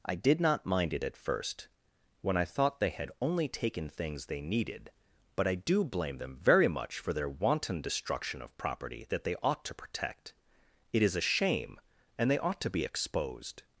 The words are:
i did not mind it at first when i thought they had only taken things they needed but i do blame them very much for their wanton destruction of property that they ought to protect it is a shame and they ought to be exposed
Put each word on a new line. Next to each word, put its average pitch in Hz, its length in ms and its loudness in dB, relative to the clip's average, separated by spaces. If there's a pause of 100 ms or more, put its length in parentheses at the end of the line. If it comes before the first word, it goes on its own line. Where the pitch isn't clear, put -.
i 95 100 -2
did 143 260 4
not 156 240 2
mind 90 280 2
it 71 100 -2
at 67 120 -4
first - 520 -4 (540)
when 95 160 2
i 87 80 4
thought 139 340 0
they 98 100 2
had - 220 -6 (100)
only 160 260 0
taken 87 420 -4
things 76 360 -6
they 71 160 -6
needed 85 500 -2 (440)
but 95 120 2
i 92 80 2
do 180 280 2
blame 85 340 -2
them 64 240 -10
very 147 260 8
much 69 320 -2
for - 140 -2
their 73 160 0
wanton 92 520 0
destruction - 600 -4
of 58 160 -14
property 60 520 -6
that 90 140 -2
they 87 180 0
ought 147 240 0
to - 80 -6
protect - 600 -8 (600)
it 110 80 4
is 95 140 4
a 85 60 0
shame 82 580 0 (380)
and 117 120 2
they 139 80 4
ought - 240 -2
to - 80 -2
be 82 160 2
exposed - 800 -4 (160)